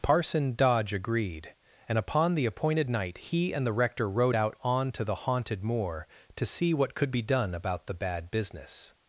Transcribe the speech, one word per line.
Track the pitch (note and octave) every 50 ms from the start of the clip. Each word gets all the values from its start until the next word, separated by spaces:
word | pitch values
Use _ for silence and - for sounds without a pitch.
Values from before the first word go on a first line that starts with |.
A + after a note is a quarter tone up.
Parson | - - D3 F3 D#3+ - - D#3 C#3+ C3 A#2+
Dodge | - C3+ B2+ B2 A#2 G#2+ F#2+ G#2
agreed, | G2 F#2+ A#2 A2+ A#2 G#2+ F#2+ E2 D#2 D#2+ - - _ _ - - - - -
and | A2+ A2
upon | G#2+ - - D3+ D#3+ F3 F3+
the | D#3+ C3
appointed | A2+ - - - D#3 D#3 D#3+ D3+
night | B2 A#2+ G#2+ F#2+ F2+ F2
he | - - - - E3+ F3 F3+
and | - C#3 C3
the | A#2+
rector | G#2 A2+ B2 A#2+ - - A#2 G2+
rode | F#2+ A#2 B2 B2+ A#2+
out | A2 G#2+ A2 - _
on | - B2 B2+ C3 C3+ C3
to | - - A2
the | G2+ G2
haunted | - - - B2+ B2 A#2 - A2+ F#2+
moor | G2+ A2 A#2+ A#2 G2+ F2 D#2+ D#2+ D#2+ _ - - - _ -
to | - C3
see | - - - F3 E3+
what | E3 C#3 C#3 - -
could | - D3 C3+
be | B2+ B2
done | A2 G#2+ C3 C3 A2 F#2 F2
about | E2+ - G2 F#2 E2+ _
the | - F#2+
bad | E2+ G2 F#2 F2 E2+ E2 F2
business. | - A2 G#2 - - D#2 C2+ - - - - - - _ _